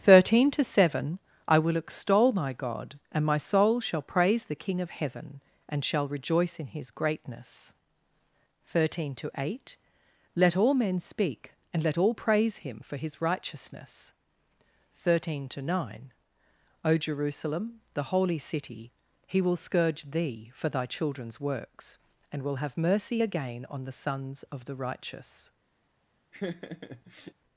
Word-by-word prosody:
Thirteen 210 +7 +10
to 285 - +2
seven 180 - +3 0.3
I 155 -1 +8
will 165 +1 +2
extol 200 +8 +4
my 150 - -1
God, 125 +3 -6
and 155 - +1
my 150 0 +3
soul 205 - +4
shall 165 -9 -2
praise 185 - +3
the 150 - -5
King 180 +4 -3
of 180 - -4
heaven, 145 -2 -7 0.3
and 145 -3 -1
shall 145 -2 +1
rejoice 165 +5 0
in 155 - -5
his 140 -2 -9
greatness. 145 0 -5 0.9
Thirteen 160 -3 0
to 125 - -6
eight 150 - -5 0.6
Let 180 0 +5
all 235 +8 +6
men 205 -9 +2
speak, 170 - -3 0.2
and 165 -4 -1
let 160 0 +1
all 210 +6 +4
praise 220 0 +2
him 125 -8 -9
for 145 - -8
his 150 0 -7
righteousness. 170 +3 -4 0.8
Thirteen 165 -5 0
to 140 - -6
nine 135 - -4 0.7
O 160 0 +5
Jerusalem, 155 +8 -3
the 145 -2 -3
holy 185 -3 +2
city, 120 -6 -7 0.4
he 190 - +2
will 180 -1 +3
scourge 165 -3 0
thee 135 -8 -3
for 155 - -2
thy 130 -4 -2
children's 130 -6 -4
works, 140 -4 -6 0.3
and 145 - -5
will 140 +1 -2
have 140 -1 -5
mercy 205 +7 +2
again 135 - -2
on 140 -2 -8
the 130 - -9
sons 135 0 -5
of 135 -4 -12
the 140 +1 -9
righteous. 130 -1 -8
155 Hz, 140 wpm, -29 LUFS, 140-180 Hz, 0.9 s, Thirteen